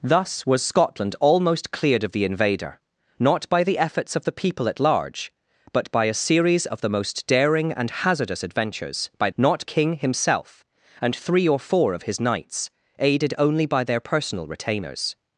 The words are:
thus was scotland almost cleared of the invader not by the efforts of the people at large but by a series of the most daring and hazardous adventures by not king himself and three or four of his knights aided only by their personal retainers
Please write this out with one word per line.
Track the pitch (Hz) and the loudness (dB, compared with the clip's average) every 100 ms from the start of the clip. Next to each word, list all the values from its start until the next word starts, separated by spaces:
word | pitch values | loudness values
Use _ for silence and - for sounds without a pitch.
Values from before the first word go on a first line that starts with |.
thus | 127 170 185 - | 4 2 2 -4
was | - 127 | 0 0
scotland | - 185 165 - 101 - | 2 2 2 0 -6 2
almost | 143 180 175 165 - | 4 6 4 0 -4
cleared | - 151 117 | -2 2 2
of | 101 | 0
the | 107 | 0
invader | 95 95 104 98 76 - _ _ _ _ | -2 2 0 0 -6 -12 _ _ _ _
not | 123 165 - | 2 2 2
by | 175 | 2
the | 175 180 | 2 0
efforts | 160 - - | 0 -2 -4
of | - | -4
the | - | -4
people | - 185 - 113 | -2 -4 -2 -4
at | - | 0
large | 147 117 71 - - _ _ _ - | 2 2 -2 -10 -14 _ _ _ -4
but | 123 - | -4 0
by | 117 | 0
a | 110 | 0
series | 110 - 165 170 175 | -2 2 2 4 0
of | - 113 | -2 -4
the | 107 | -2
most | 104 101 - - | -2 -2 -8 0
daring | 127 147 156 160 | 2 4 2 -2
and | - 117 | -4 -6
hazardous | - 185 165 110 90 | -2 -2 -2 -4 -4
adventures | 90 113 107 - 71 69 - _ | -4 -4 -4 -6 -10 -8 -10 _
by | 101 107 | -2 2
not | 135 170 | 2 2
king | - - 156 165 | -2 0 0 0
himself | 131 127 - 110 - _ _ _ _ - | -2 -2 0 0 -2 _ _ _ _ -4
and | 120 | -2
three | 120 - 180 170 | -2 0 2 4
or | 139 | 0
four | - 185 120 | 0 2 2
of | 87 | 0
his | - 101 | -6 -2
knights | 120 104 - - - _ _ - | -2 -2 -6 -10 -10 _ _ -2
aided | 143 143 147 - | 0 2 0 2
only | 147 156 151 | 2 2 0
by | 139 | 0
their | 123 117 | 0 -2
personal | - 156 - 95 76 | -2 -4 -2 -8 -8
retainers | 78 - 107 78 64 - - _ | -8 -4 -4 -6 -8 -8 -10 _